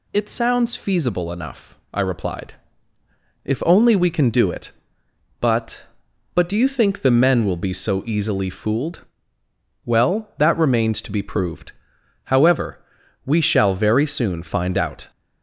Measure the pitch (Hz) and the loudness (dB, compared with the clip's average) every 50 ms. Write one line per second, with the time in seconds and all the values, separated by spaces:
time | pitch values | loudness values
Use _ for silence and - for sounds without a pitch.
0 | _ _ - 202 208 - - - 233 240 247 247 240 240 - - - 196 190 175 | _ _ -4 -4 -2 -2 -4 -2 0 0 2 2 0 0 -2 -4 -2 -2 0 0
1 | 143 123 92 92 85 85 85 87 80 71 - - - - - _ _ _ - 101 | 0 0 -2 -2 -4 -4 -6 -6 -8 -10 -10 -14 -20 -20 -20 _ _ _ -4 -2
2 | 98 92 90 - - 90 - - - - - - _ _ _ _ _ _ _ _ | -2 -2 -4 -4 -6 -6 -6 -6 -12 -14 -18 -20 _ _ _ _ _ _ _ _
3 | _ _ _ _ _ _ _ _ _ - 131 - - - 180 208 240 240 220 185 | _ _ _ _ _ _ _ _ _ -4 -4 -2 2 4 4 4 6 4 4 2
4 | 175 175 - - 143 120 107 123 107 90 80 - - - _ _ _ _ _ _ | 2 0 0 2 0 2 2 2 2 2 0 -6 -10 -14 _ _ _ _ _ _
5 | _ _ _ _ _ _ _ _ - 117 110 117 - - - - - - _ _ | _ _ _ _ _ _ _ _ 0 0 0 0 -2 -6 -14 -16 -16 -20 _ _
6 | _ _ _ _ _ _ _ 180 175 170 196 214 247 269 - - 220 202 196 - | _ _ _ _ _ _ _ 0 0 0 0 0 0 0 2 2 0 0 0 0
7 | - 131 120 120 127 131 131 120 110 101 90 85 90 95 87 - - 113 98 95 | 2 2 4 4 4 4 2 2 2 0 -2 -2 -2 -4 -2 -2 -2 -2 -2 -2
8 | - 117 107 104 101 110 101 98 95 92 - - - 110 107 113 135 165 175 - | -2 -2 -4 -2 -2 -2 -2 -2 -2 -4 -6 -4 -4 -2 -2 -2 -2 -6 -8 -12
9 | - _ _ _ _ _ _ _ _ _ _ _ _ _ _ _ _ 117 117 113 | -20 _ _ _ _ _ _ _ _ _ _ _ _ _ _ _ _ 0 2 2
10 | 120 147 190 226 220 _ _ - 147 165 131 - 165 139 123 117 113 113 110 - | 2 2 0 -2 -6 _ _ 0 0 0 2 2 2 2 2 2 2 0 0 -2
11 | - - 101 101 98 - - 98 92 85 80 - - - - - _ _ _ _ | -6 -4 -4 -4 -4 -2 -2 -2 -2 -2 -6 -10 -16 -20 -20 -20 _ _ _ _
12 | _ _ _ _ _ - 131 135 147 170 170 - 82 73 - - _ _ _ _ | _ _ _ _ _ 0 2 4 4 4 2 0 -4 -8 -8 -16 _ _ _ _
13 | _ _ _ _ _ 127 147 170 156 - - 135 110 98 95 92 107 104 113 135 | _ _ _ _ _ -2 0 0 0 2 2 2 2 2 2 2 2 2 2 2
14 | 151 147 - - 123 101 87 82 82 - - 92 90 92 90 98 87 76 - - | 2 0 0 -2 -2 -2 -2 -4 -6 -4 -2 -2 0 0 0 0 -2 -2 -6 -10
15 | - - _ _ _ _ _ _ | -14 -16 _ _ _ _ _ _